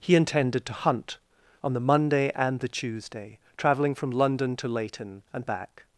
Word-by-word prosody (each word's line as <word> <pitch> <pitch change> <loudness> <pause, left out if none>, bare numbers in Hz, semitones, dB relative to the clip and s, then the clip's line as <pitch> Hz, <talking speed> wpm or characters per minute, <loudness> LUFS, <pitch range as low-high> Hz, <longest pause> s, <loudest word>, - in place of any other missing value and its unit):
He 180 - +7
intended 145 -6 +3
to - - -7
hunt - - -1 0.4
on 140 - -2
the 120 - -1
Monday 145 +1 +4
and 130 -1 0
the 125 - -3
Tuesday, 110 -3 -8 0.2
travelling 145 -1 +3
from 135 -2 -4
London 135 0 +2
to 130 - -5
Leighton 105 -4 -6
and 125 -1 -8
back. - - -7
130 Hz, 170 wpm, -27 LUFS, 120-140 Hz, 0.4 s, He